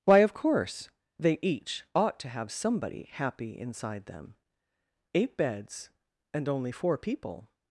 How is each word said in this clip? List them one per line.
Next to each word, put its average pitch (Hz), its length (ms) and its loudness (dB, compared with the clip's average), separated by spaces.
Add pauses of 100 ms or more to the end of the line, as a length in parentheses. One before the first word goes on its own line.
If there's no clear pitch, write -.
Why, 196 140 10
of 208 140 6
course - 560 -2 (300)
they 160 220 2
each - 420 -2 (100)
ought 202 280 0
to 135 80 -10
have 113 220 -8
somebody 202 520 -4
happy 120 540 -6
inside 110 500 -8
them. 90 280 -14 (800)
Eight 214 240 0
beds, 104 540 -4 (420)
and 143 160 -2
only 131 220 -2
four 165 260 0
people. - 520 -6 (200)